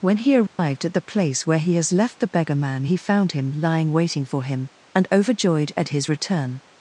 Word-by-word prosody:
When 195 +2 +3
he 270 +5 +3
arrived 180 - 0
at 170 +2 -4
the 185 - -3
place 165 -12 0
where 160 0 +3
he 175 +2 +1
has 165 -1 +1
left 220 +9 +1
the 240 - +2
beggar 165 -6 -1
man, 135 -2 -2
he 175 +7 +1
found 195 -1 +1
him 135 -2 -3
lying 160 -1 +1
waiting 160 -2 +1
for 135 +1 -4
him, 130 0 -5 0.3
and 190 -1 +3
overjoyed 195 - +2
at 170 - -1
his 145 +1 -2
return. 145 -4 -2
165 Hz, 220 wpm, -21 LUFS, 145-190 Hz, 0.3 s, When